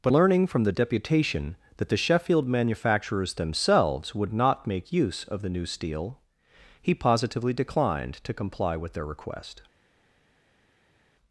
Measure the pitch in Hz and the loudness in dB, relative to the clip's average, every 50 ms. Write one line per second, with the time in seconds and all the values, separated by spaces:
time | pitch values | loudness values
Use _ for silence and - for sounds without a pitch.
0 | - 127 131 151 180 190 180 185 185 175 - 127 110 104 92 - 120 - 120 107 | 4 4 6 6 6 6 6 4 4 2 2 2 2 2 2 2 0 0 0 -4
1 | - - 160 156 151 - - 82 73 71 95 _ _ _ _ - - - 110 101 | 0 2 2 2 2 2 -2 -4 -4 -6 -8 _ _ _ _ -6 -2 0 0 0
2 | - - 165 175 - - 175 160 139 127 127 120 120 117 110 - - 117 107 104 | 2 2 2 2 2 2 2 2 2 2 0 0 2 0 -2 0 2 2 2 2
3 | - - 107 98 92 87 - - 85 80 78 - - - 202 175 101 76 67 67 | 0 -2 -2 -2 -2 -4 -4 -4 -4 -4 -4 -2 2 4 4 4 4 2 -2 -4
4 | - - - 104 104 98 107 110 123 135 - - - 113 95 92 - - 170 175 | -8 -8 -4 -4 -4 -2 0 0 2 0 0 0 -4 -4 -4 -4 -6 -2 0 0
5 | 147 95 - - - - - 95 101 92 90 90 85 - - - - 80 76 78 | 0 0 -2 -8 -10 -10 -8 -6 -6 -4 -4 -4 -6 -6 -8 -8 -6 -6 -6 -6
6 | 82 107 131 _ _ _ _ _ _ _ _ - - - - _ _ 180 180 - | -6 -8 -10 _ _ _ _ _ _ _ _ -20 -20 -20 -20 _ _ -2 -2 2
7 | - 131 117 117 123 113 - 120 117 123 127 127 131 - - 156 143 107 80 71 | 4 2 4 4 2 -2 -4 -2 -2 -2 -2 -2 -4 -2 0 0 0 0 0 -2
8 | 62 64 67 - _ - - - 107 98 - - 101 87 82 80 82 85 - 85 | -4 -8 -10 -12 _ -10 -8 -6 -6 -8 -4 -4 -2 -2 -2 -4 -6 -8 -8 -8
9 | 76 73 76 - - - - - - - - - _ _ _ _ _ _ _ _ | -8 -8 -10 -10 -12 -12 -12 -12 -14 -18 -20 -20 _ _ _ _ _ _ _ _
10 | _ _ _ _ _ _ _ _ _ _ _ _ _ _ _ _ _ _ _ _ | _ _ _ _ _ _ _ _ _ _ _ _ _ _ _ _ _ _ _ _
11 | _ _ _ _ _ _ | _ _ _ _ _ _